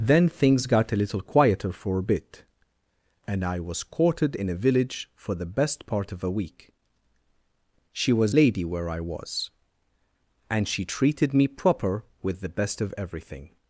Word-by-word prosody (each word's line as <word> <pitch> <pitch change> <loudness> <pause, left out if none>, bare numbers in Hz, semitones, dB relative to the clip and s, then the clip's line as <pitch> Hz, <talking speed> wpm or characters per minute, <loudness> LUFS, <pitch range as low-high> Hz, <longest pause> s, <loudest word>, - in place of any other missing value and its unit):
"Then 155 +9 +6
things 135 -6 +4
got 115 -2 +3
a - - +1
little 105 -1 -1
quieter 105 -4 +4
for 95 0 -3
a - - -3
bit, - - -3 0.8
and 95 -2 -2
I 90 0 -3
was 85 0 -5
quartered 165 -3 +1
in 100 -1 -3
a 90 - -3
village 130 +6 +1
for 100 - -6
the 90 0 -6
best 140 - -1
part 105 -3 -4
of 95 -1 -10
a 90 - -1
week. 100 -4 -7 1.2
She - - +1
was 110 0 +3
lady 125 - +5
where 85 0 -4
I 80 0 -5
was, 85 0 -5 1.0
and 110 -2 0
she 100 - -1
treated 140 - +1
me 140 0 +6
proper 125 - 0 0.2
with 95 0 -4
the 95 - -6
best 100 +6 -3
of 100 -2 -3
everything. 80 -6 -10
105 Hz, 170 wpm, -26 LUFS, 90-135 Hz, 1.2 s, Then